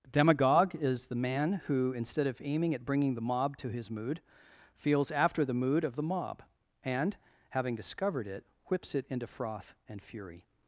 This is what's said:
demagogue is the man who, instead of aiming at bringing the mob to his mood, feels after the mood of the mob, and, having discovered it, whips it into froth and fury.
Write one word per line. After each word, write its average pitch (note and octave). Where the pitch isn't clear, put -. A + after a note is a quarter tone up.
demagogue D3
is C3
the A#2+
man C3+
who, C3
instead B2+
of B2+
aiming D#3
at B2
bringing C#3
the A#2
mob B2
to C3
his A2+
mood, A2+
feels C#3+
after D3+
the C3
mood C3
of B2+
the D3
mob, D#3
and, C3+
having B2
discovered C#3+
it, G2
whips -
it C3+
into A#2+
froth A2
and G#2+
fury. F#2